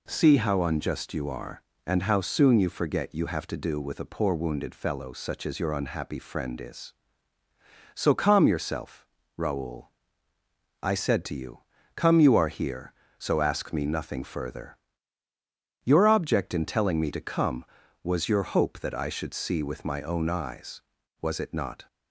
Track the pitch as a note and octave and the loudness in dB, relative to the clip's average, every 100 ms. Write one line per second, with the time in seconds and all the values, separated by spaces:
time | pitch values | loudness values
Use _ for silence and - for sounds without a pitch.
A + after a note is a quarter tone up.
0 | - - D#3+ C3+ G#2 G2 E2+ D#2 D#2+ D2+ | -10 4 6 6 4 2 2 0 0 -4
1 | - D#2+ C#2+ B1+ G1+ - _ _ - F#2 | -6 -6 -6 -6 -10 -14 _ _ -2 0
2 | F#2 G2+ F#2 - C#3 A#2 F#2 - F2 E2+ | 2 0 0 4 6 6 2 -2 -4 -2
3 | C#2 D#2 E2 D#2+ - D#2+ E2 D2+ C#2 - | -4 -4 -4 -4 -6 -6 -4 -4 -4 -8
4 | D2 - G#2 E2 E2 D2 C2+ - E2+ C#2 | -10 -2 0 0 -2 -2 -6 -6 -4 -4
5 | C2 C2 - D2+ D#2 C#2 D#2+ D2+ C2+ D#2+ | -8 -10 -8 -6 -6 -4 -2 -2 -4 -6
6 | C#2+ C#2+ - D#2+ B1+ A#1+ A#1+ - - _ | -8 -10 -6 -6 -6 -8 -12 -14 -18 _
7 | _ _ _ _ _ _ _ - - - | _ _ _ _ _ _ _ -20 -20 0
8 | D3+ C3+ G3+ G#3 C#3+ E2 - A#1+ A1+ - | 2 4 4 6 6 4 -2 -6 -8 -18
9 | _ _ _ - D#2+ C#2 B1+ A#1+ - _ | _ _ _ -4 -2 -2 -6 -10 -16 _
10 | _ _ _ _ _ _ _ _ F2+ G2 | _ _ _ _ _ _ _ _ -4 -2
11 | - A2 - C#2+ B1+ A1+ _ _ _ - | 0 0 0 -8 -8 -14 _ _ _ 0
12 | E3 E3 D3 G#2+ D#2+ - D2 B1+ C#2+ _ | 4 8 8 8 4 0 -4 -4 -12 _
13 | _ _ - D#2+ D2+ C#2+ - D#2 D2 D#2+ | _ _ -2 2 2 0 -4 -4 -2 -2
14 | D#2 C2+ C2 - B1+ A#1+ A1+ - _ _ | -4 -8 -8 -8 -8 -10 -14 -18 _ _
15 | _ _ _ _ _ _ _ _ - D3+ | _ _ _ _ _ _ _ _ 4 6
16 | G#3+ G#3+ E3 G#2+ - E2+ - A2+ G2+ D#2+ | 6 4 2 0 0 -2 0 0 0 0
17 | D#2 D2+ - - G#2+ B1+ - _ _ _ | 0 -4 -6 -2 -2 -2 -10 _ _ _
18 | E2+ F2 - G2+ F#2+ F#3 E2 - D2 B1 | -2 -2 2 0 2 0 0 -2 -6 -4
19 | D2 - D2+ - - E2+ C#2+ D2 D#2+ C#2+ | -6 -6 -8 -8 -4 -2 -2 -6 -6 -6
20 | C#2+ E2+ E2 F2 C#2 G#1+ - - _ _ | -4 -2 0 -2 -6 -10 -16 -18 _ _
21 | _ _ D#2+ D#2 D2+ D#2+ C2+ A1+ - _ | _ _ -6 -4 -6 -4 -6 -8 -20 _
22 | _ | _